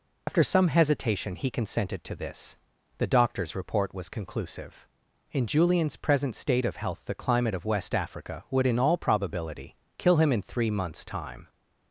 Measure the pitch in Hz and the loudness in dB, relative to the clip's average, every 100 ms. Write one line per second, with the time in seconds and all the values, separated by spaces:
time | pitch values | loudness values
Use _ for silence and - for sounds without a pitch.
0 | _ _ - - 147 185 180 151 151 139 | _ _ -2 2 4 4 4 4 4 2
1 | 123 101 104 87 131 - 107 - 98 95 | 0 -2 -4 -4 -4 -2 -2 -2 -2 -4
2 | - 95 78 - - - _ _ _ _ | -6 -6 -6 -6 -10 -10 _ _ _ _
3 | 95 123 120 - 87 98 - 107 98 95 | 2 4 4 0 -4 -6 -2 0 0 -4
4 | 90 117 95 117 90 - 76 - _ _ | -6 -8 -6 -6 -6 -8 -10 -16 _ _
5 | _ _ _ 139 117 147 175 180 156 - | _ _ _ -4 0 2 4 4 0 -2
6 | - 143 135 - - 123 123 - 107 85 | 0 2 0 -2 0 2 0 -2 -4 -4
7 | - 98 - 120 120 95 104 104 - 107 | -6 -4 2 2 2 -2 -2 -2 0 -2
8 | 85 - - 78 - 131 127 117 135 170 | -2 -8 -10 -12 -2 0 2 2 2 2
9 | - 107 90 87 82 71 67 _ _ - | 2 2 2 -2 -4 -8 -12 _ _ 0
10 | 180 160 160 117 - - 117 104 87 85 | 4 6 4 2 0 -2 0 0 -2 -6
11 | - 92 71 60 - _ _ _ _ | -6 -6 -8 -12 -16 _ _ _ _